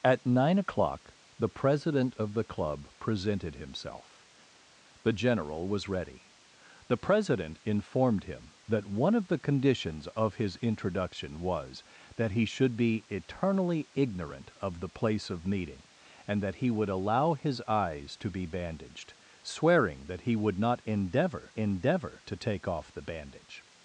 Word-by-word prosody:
At 130 0 +6
nine 130 +8 +6
o'clock 200 - 0 0.2
the - - +1
president 140 -2 +2
of 110 -2 -3
the 115 0 +1
club 75 -5 -5
presented 105 -3 -2
himself; 65 - -12 0.8
the 110 - +5
general 95 -8 0
was 100 -1 -2
ready, 90 -4 -6 0.5
the - - +3
president 145 - +2
informed 105 0 +2
him - - -12 0.2
that 105 -2 0
one 125 - +3
of 225 -6 +2
the 175 - +2
conditions 130 - +1
of 110 -3 +1
his 100 -6 -2
introduction 105 - -3
was 90 -8 -4 0.3
that 115 -3 0
he 115 +2 +3
should 120 +3 +2
be 115 -2 +2
eternally 175 - 0
ignorant 90 - -2
of 95 -4 -5
the 95 - -7
place 105 0 -1
of 90 -2 -7
meeting, 95 -6 -3 0.4
and 105 0 0
that 95 -2 -2
he 125 -2 +1
would 110 -2 +1
allow 105 - +3
his 135 -4 -2
eyes 85 -10 0
to - - -5
be 95 -3 -5
bandaged, 85 -3 -9 0.3
swearing 110 - +4
that 90 0 -8
he 120 -2 +1
would 105 -3 +1
not 120 +3 +2
endeavor 105 - 0
endeavor 100 -5 0
to - - -7
take - - -3
off - - -4
the - - -11
bandage. 75 -5 -12
105 Hz, 150 wpm, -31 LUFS, 90-125 Hz, 0.8 s, At